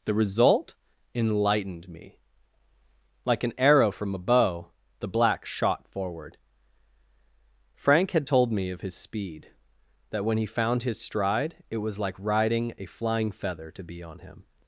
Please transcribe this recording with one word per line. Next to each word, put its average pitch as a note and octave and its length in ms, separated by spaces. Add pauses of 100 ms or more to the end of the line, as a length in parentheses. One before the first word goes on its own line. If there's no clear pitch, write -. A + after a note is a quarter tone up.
The A2 80
result A2 600 (380)
enlightened G#2 760
me. F2 300 (1080)
Like A#2+ 180
an A#2+ 140
arrow C3 340
from G2 240
a F#2+ 40
bow, F#2 480 (320)
the A2 80
black A2 380
shot - 420
forward. F2 500 (1400)
Frank D#3+ 360
had D3+ 160
told B2 260
me F#2+ 200
of F2+ 100
his F#2+ 140
speed, F#2 560 (600)
that G#2 140
when A2 120
he A2 80
found A2+ 380
his A#2 180
stride G#2+ 560 (140)
it A2+ 60
was G#2+ 220
like F#2+ 180
riding A2 640
a G2 60
flying A2+ 460
feather E2+ 400
to F#2 120
be F2 200
on D#2+ 160
him. F#2 260 (240)